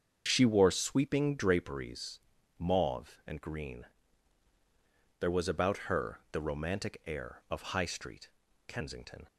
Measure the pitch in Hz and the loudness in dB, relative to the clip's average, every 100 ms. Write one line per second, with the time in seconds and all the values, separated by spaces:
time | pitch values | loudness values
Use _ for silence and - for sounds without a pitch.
0 | _ _ - - 127 104 95 - - 135 | _ _ -2 4 6 8 8 6 0 0
1 | 147 139 147 139 98 87 78 71 60 58 | 2 2 2 2 4 4 2 -8 -8 -10
2 | - - _ _ _ _ 85 92 76 62 | -12 -14 _ _ _ _ 2 2 2 -2
3 | - - - 78 - 76 73 60 - _ | -10 -20 -12 -10 -8 -8 -8 -12 -18 _
4 | _ _ _ _ _ _ _ _ _ _ | _ _ _ _ _ _ _ _ _ _
5 | _ _ 90 90 87 82 92 101 - 85 | _ _ 0 0 0 0 0 0 -2 -2
6 | 57 - _ 80 76 73 80 101 107 - | -2 -10 _ -6 -4 -4 -4 -4 -6 -10
7 | - 73 62 - _ 80 - 95 87 - | -8 -8 -8 -16 _ -8 -4 -2 -2 -6
8 | - 52 - _ _ _ - 120 - 62 | -12 -16 -20 _ _ _ -12 -10 -10 -12
9 | - - - | -14 -18 -18